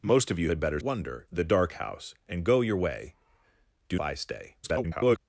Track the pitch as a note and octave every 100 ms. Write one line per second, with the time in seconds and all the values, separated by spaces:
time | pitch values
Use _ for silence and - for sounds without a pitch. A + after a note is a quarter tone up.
0 | G#2 C3 - F2 E2 E2 D#2 D2+ C3 B2
1 | B1+ A#1+ - F2 E2 G2 F2+ - G1+ G1+
2 | - - - F2 F2 B2+ A#2 G2 F2+ A1
3 | G#1 _ _ _ _ _ _ _ _ F2+
4 | D2 C#2 - A1+ - _ - D#2+ E2 E2
5 | B2 A2+